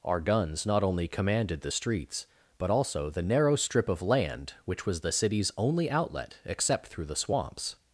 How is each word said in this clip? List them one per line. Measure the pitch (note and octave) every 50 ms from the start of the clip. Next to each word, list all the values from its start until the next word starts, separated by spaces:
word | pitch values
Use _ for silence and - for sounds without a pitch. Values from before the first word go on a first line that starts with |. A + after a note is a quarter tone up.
| -
Our | - F2+ F2
guns | D#2+ G#2 G#2+ A2+ F#2 D#2 D#2 D#2+ -
not | G#2 G#2 G2+ G2
only | F#2+ F#2 F2 F2
commanded | E2 - - G2 G2 G#2 A2+ A2+ F2 E2 D2
the | - C#2+
streets, | - - - A#2 A2+ F2+ C#2 - - - - _ _ _ _ _ _
but | _ F2+ F2+
also | G#2 C3 C#3 - - D#2 D2 D2+
the | D#2+ F2+
narrow | F2 F#2 A#2 C#3+ D3+ C#3+ D3
strip | C3+ - - - B2 G#2+ -
of | F#2 -
land | F#2 F#2+ A#2+ C3+ F#2+ D2 - A1+ C#2 - - - _
which | - F2+ - -
was | G#2 F#2 D#2+
the | - E2
city's | - - A2+ G#2 G#2+ G#2+ G2 - -
only | - G#2+ C3+ D#3+ F3 E3+ -
outlet | C#3+ D#3 E3+ - - - - - - - _
except | - - - - - C3+ - -
through | - - - D#2+
the | D2 D2+
swamps. | - - - - C3+ F2+ - - - - - - _ _ _